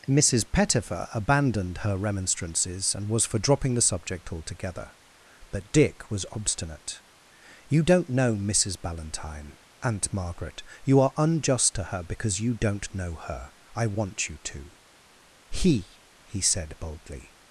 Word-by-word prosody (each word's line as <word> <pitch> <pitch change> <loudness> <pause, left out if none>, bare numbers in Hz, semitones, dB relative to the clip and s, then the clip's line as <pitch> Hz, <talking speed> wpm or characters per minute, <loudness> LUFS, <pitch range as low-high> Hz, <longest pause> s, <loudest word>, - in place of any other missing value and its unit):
Missus 135 -4 +6
Pettifer 200 - 0
abandoned 110 - +1
her 105 -3 -2
remonstrances 95 -2 0
and 100 +2 -8
was 110 0 +3
for - - -2
dropping 135 +2 +2
the 120 - 0
subject 90 -4 +1
altogether. 80 -1 -10 0.6
But 100 - -9
Dick 150 -5 +3
was 100 -5 -4
obstinate. 90 -8 -4 0.7
"You 160 +3 +3
don't 180 -1 +5
know 125 -2 +2
Missus 100 -2 +2
Ballantyne, 80 -4 -10 0.2
Aunt 110 -7 -1
Margaret. 90 -3 -8 0.2
You 135 0 +7
are 135 +1 +3
unjust 150 -6 +3
to - - -5
her 95 -3 -7
because 100 +4 -3
you 120 +2 -1
don't 105 -2 -3
know 90 -4 -7
her. - - -12 0.2
I 115 +1 -1
want 100 -4 -3
you 80 - -14
to," - - -11 0.7
he - - 0 0.2
he - - -9
said 80 +1 +2
boldly. 80 0 -14
105 Hz, 140 wpm, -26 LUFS, 90-125 Hz, 0.7 s, You